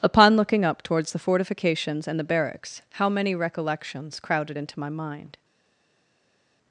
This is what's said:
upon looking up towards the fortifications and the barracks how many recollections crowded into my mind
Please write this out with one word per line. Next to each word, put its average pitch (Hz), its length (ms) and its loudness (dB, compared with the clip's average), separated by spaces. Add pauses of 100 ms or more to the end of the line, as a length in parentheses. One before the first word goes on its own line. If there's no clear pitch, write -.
upon 214 320 8
looking 214 300 2
up 156 160 -2
towards 160 300 -2
the 175 80 -8
fortifications 175 880 0
and 160 120 -2
the 156 40 -2
barracks - 580 -4 (120)
how 202 140 0
many 202 280 0
recollections 156 840 -6
crowded 151 380 -2
into 143 240 -8
my 147 100 -6
mind 151 500 -10 (1300)